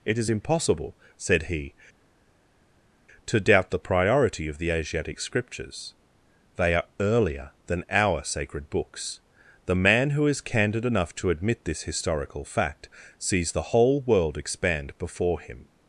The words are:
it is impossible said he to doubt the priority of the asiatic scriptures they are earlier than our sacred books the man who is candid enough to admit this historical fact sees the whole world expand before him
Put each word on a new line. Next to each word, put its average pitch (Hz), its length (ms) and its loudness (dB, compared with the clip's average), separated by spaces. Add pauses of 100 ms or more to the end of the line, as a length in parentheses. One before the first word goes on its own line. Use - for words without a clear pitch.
it 110 140 0
is 117 140 0
impossible 107 640 0 (220)
said 85 260 2
he 73 300 -6 (1500)
to 113 140 2
doubt 95 320 6
the 90 80 -2
priority 95 680 2
of 73 120 -8
the 82 100 -2
asiatic 80 500 -4
scriptures - 760 -8 (640)
they 87 180 2
are - 80 0 (160)
earlier 98 520 0 (140)
than 87 240 -4
our 98 340 2
sacred 73 460 -8
books - 500 -6 (460)
the 90 100 2
man 110 360 4
who 147 160 2
is 143 140 0
candid 110 440 0
enough 104 300 0
to 92 160 0
admit 98 320 -2
this 80 180 -4
historical 73 600 -4
fact - 440 -4 (300)
sees 87 340 0
the - 220 -4
whole 131 300 4
world 90 360 2
expand 76 600 -4
before 87 420 -2
him - 300 -18 (200)